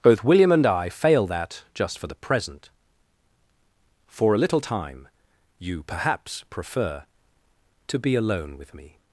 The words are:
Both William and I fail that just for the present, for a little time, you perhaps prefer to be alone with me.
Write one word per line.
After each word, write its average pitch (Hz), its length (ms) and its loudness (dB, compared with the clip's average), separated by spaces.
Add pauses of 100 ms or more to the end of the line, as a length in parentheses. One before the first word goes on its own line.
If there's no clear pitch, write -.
Both 113 200 6
William 180 280 6
and 160 140 4
I 90 240 0
fail 139 380 2
that 85 360 -8 (120)
just - 240 -4
for - 80 -10
the - 80 -12
present, - 540 -6 (1400)
for 107 260 2
a 104 60 4
little 160 220 2
time, 69 480 -8 (500)
you 90 240 -8
perhaps - 680 -6
prefer 85 540 -6 (880)
to 139 100 -4
be 131 160 0
alone 92 420 -2
with 69 160 -18
me. 73 260 -20 (140)